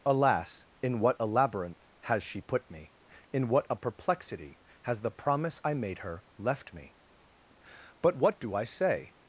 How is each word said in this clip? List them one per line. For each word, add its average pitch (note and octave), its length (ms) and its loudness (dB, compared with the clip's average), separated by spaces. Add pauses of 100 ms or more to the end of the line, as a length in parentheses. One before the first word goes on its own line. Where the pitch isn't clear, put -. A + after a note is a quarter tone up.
Alas, C3+ 600 2 (160)
in B2+ 180 0
what B2 200 4
a A2+ 80 0
labyrinth G#2 580 0 (140)
has A2 240 0
she - 180 -8
put - 300 -2
me, D#2+ 200 -16 (400)
in C3 160 0
what B2 220 2
a A2+ 60 2
perplexity G#2 840 -4 (240)
has A#2+ 200 -2
the A2 100 -2
promise D3 500 -2
I D3+ 120 -2
made G#2 240 -4
her F2 260 -10 (140)
left A#2+ 340 -2
me! D2+ 240 -18 (1040)
But - 160 6
what F#3 240 4
do G#2+ 140 -4
I G#2 100 0
say? A2+ 520 -2 (140)